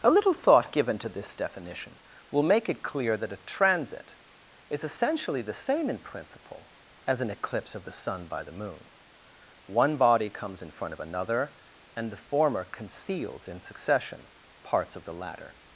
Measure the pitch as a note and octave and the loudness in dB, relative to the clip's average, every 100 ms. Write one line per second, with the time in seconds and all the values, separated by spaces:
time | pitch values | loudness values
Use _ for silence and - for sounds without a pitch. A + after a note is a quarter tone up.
0 | A3+ F4 G4+ E4 - C3+ - D3+ B2 G#2+ | 8 6 4 4 8 8 8 0 0 0
1 | A2+ G2 - - E2+ - F2+ F2 - - | -4 -6 -10 -6 -6 -6 -12 -10 -12 -16
2 | - - - C#3+ D3+ G#3+ A3+ C#3 - C#3+ | -20 -20 -2 2 6 4 4 -4 -4 -2
3 | A#2 G#2+ G#2 G2 - - F#3+ F3+ C3+ - | 0 0 -2 -8 -10 2 4 4 -2 -10
4 | - - - - - - - C#3+ D3+ - | -14 -20 -20 -20 -20 -20 -6 -4 -4 0
5 | A#3+ E4 - C#3 G#2+ G#2 - D4+ D#4+ A#2 | 0 0 -2 -2 -2 -6 0 0 0 -4
6 | - F#2+ D#2 - - - - - - - | -8 -12 -12 -18 -16 -18 -18 -20 -20 -8
7 | - B2+ A#2 - - A2+ - G#2 F#2+ - | -2 0 -2 -4 -4 -4 -4 -12 -10 -6
8 | - F#2 E2+ D#2 D2+ E2+ G#2 D#2+ - - | -6 -6 -6 -8 -8 -8 -8 -10 -18 -20
9 | - - - - - - - G#2 C#3 D3 | -20 -20 -20 -20 -20 -20 0 4 4 6
10 | B2 A#2 G#2+ - G2+ F#2 E2 - F2 D#2 | 6 6 2 -4 -10 -10 -14 -8 -8 -6
11 | D#2 F2+ F#2+ A#2 D3 - - - - - | -6 -4 -2 0 -2 -8 -20 -20 -12 -8
12 | A2+ G2+ - C#3+ D3+ G#2+ F#2 - G#2+ - | -6 -8 -4 2 2 0 -6 -12 -12 -10
13 | - F#3 A#2 C2 - F2+ - - - C#3 | -6 -4 -6 -8 -12 -12 -14 -8 0 0
14 | - - - - - - - G2+ F2 F#2 | 0 -14 -18 -20 -20 -20 0 0 0 -10
15 | E2+ E2+ F2+ - - - - | -10 -8 -10 -10 -16 -18 -20